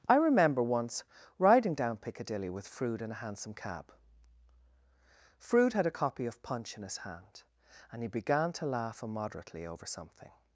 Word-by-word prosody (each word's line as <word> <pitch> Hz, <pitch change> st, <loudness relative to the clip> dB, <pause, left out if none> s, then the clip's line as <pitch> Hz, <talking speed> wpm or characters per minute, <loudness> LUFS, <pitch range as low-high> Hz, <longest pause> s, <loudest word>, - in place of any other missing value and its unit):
I 240 Hz, -, +9 dB
remember 175 Hz, -, +6 dB
once 120 Hz, -1 st, -1 dB, 0.3 s
riding 205 Hz, 0 st, +8 dB
down 120 Hz, -6 st, -2 dB
Piccadilly 105 Hz, -3 st, -7 dB
with 100 Hz, +3 st, -9 dB
Froude 115 Hz, -3 st, -4 dB
in 110 Hz, 0 st, -6 dB
a 115 Hz, +2 st, -9 dB
hansom 105 Hz, -1 st, -8 dB
cab. -, -, -10 dB, 1.4 s
Froude 245 Hz, 0 st, +4 dB
had 195 Hz, -4 st, +2 dB
a 165 Hz, -, +2 dB
copy 140 Hz, -4 st, -2 dB
of 120 Hz, 0 st, -8 dB
Punch 120 Hz, -4 st, -6 dB
in 105 Hz, -, -12 dB
his 95 Hz, -, -6 dB
hand, -, -, -14 dB, 0.5 s
and 115 Hz, -, -10 dB
he 115 Hz, -, -4 dB
began 145 Hz, -, +1 dB
to 165 Hz, -, -6 dB
laugh 115 Hz, -4 st, -4 dB
immoderately 105 Hz, -6 st, -8 dB
over 85 Hz, 0 st, -11 dB
something. -, -, -11 dB
120 Hz, 165 wpm, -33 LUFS, 110-155 Hz, 1.4 s, I